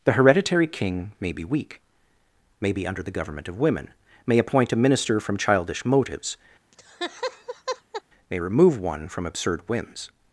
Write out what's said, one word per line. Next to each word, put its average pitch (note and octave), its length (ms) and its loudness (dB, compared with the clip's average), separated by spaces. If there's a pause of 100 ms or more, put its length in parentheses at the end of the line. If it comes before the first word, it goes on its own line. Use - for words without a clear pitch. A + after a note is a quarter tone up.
The C3+ 100 4
hereditary D3+ 520 4
king F#2+ 540 -4
may F2+ 120 -4
be E2 140 -8
weak; - 340 -6 (840)
may G2+ 100 0
be F#2 140 -4
under F#2 160 -6
the F2+ 80 -8
government D#2+ 400 -8
of F#2 100 -10
women; B2+ 300 -2 (360)
may A#2+ 120 4
appoint A#2+ 340 2
a - 40 0
Minister A#2+ 440 2
from G2+ 160 -4
childish F2+ 480 0
motives; - 540 -2 (1900)
may F2+ 80 -4
remove A#2+ 400 4
one D#2+ 280 -6
from F2+ 200 -6
absurd E2 400 -4
whims. - 420 -6 (240)